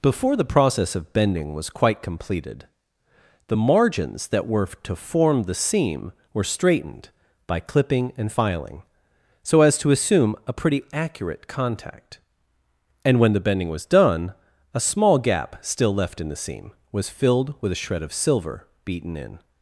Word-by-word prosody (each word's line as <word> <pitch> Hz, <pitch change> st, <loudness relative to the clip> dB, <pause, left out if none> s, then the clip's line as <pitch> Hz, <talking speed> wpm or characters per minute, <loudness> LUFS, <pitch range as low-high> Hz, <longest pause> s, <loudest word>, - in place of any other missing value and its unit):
Before 260 Hz, -, +2 dB
the -, -, 0 dB
process 125 Hz, -, +3 dB
of 90 Hz, -2 st, -8 dB
bending 90 Hz, -9 st, 0 dB
was 75 Hz, +1 st, -7 dB
quite 115 Hz, -4 st, +1 dB
completed 90 Hz, -2 st, -8 dB, 0.8 s
the 110 Hz, -, 0 dB
margins 190 Hz, -, +2 dB
that -, -, -1 dB
were 105 Hz, -3 st, -1 dB, 0.2 s
to 95 Hz, -, -6 dB
form 135 Hz, -, +1 dB
the 90 Hz, -1 st, -6 dB
seam -, -, -1 dB, 0.2 s
were 105 Hz, -, -1 dB
straightened 160 Hz, -, 0 dB, 0.4 s
by 85 Hz, -, -2 dB
clipping 130 Hz, -, 0 dB
and 110 Hz, -2 st, -5 dB
filing 105 Hz, -7 st, -3 dB, 0.6 s
so 160 Hz, -1 st, +5 dB
as 150 Hz, -1 st, +7 dB
to 145 Hz, -, 0 dB
assume 140 Hz, -, +4 dB
a 125 Hz, -, -4 dB
pretty 140 Hz, 0 st, -1 dB
accurate 155 Hz, +1 st, -6 dB
contact, 120 Hz, -5 st, -7 dB, 0.9 s
and 130 Hz, -2 st, +6 dB
when 115 Hz, -2 st, +6 dB
the 100 Hz, -, +1 dB
bending 95 Hz, -3 st, -1 dB
was 80 Hz, -, -8 dB
done, 85 Hz, +3 st, +4 dB, 0.4 s
a -, -, -2 dB
small 205 Hz, -, +4 dB
gap 110 Hz, -, -2 dB
still 100 Hz, -, 0 dB
left 95 Hz, -2 st, -4 dB
in 80 Hz, -, -6 dB
the 75 Hz, -, -8 dB
seam -, -, -10 dB, 0.2 s
was 100 Hz, 0 st, -3 dB
filled 130 Hz, +2 st, +1 dB
with 105 Hz, -4 st, -2 dB
a -, -, -4 dB
shred -, -, -5 dB
of -, -, -10 dB
silver -, -, -1 dB, 0.2 s
beaten 85 Hz, -3 st, -8 dB
in. 75 Hz, -, -13 dB
110 Hz, 160 wpm, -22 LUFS, 90-140 Hz, 0.9 s, as